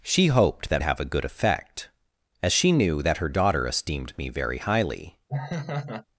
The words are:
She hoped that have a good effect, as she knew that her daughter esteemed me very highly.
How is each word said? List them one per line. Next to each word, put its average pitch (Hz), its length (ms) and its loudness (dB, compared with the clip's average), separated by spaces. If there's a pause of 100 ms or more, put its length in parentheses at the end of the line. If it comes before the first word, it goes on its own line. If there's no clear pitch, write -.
She - 240 2
hoped 127 420 2
that 73 140 0
have 76 180 0
a 71 60 -2
good 69 180 -2
effect, - 640 -4 (540)
as 87 100 0
she - 180 4
knew 90 320 4
that 78 160 2
her 80 120 -2
daughter 85 360 2
esteemed 67 520 -6
me 67 100 -6
very 62 300 -4
highly. 104 580 -2 (1040)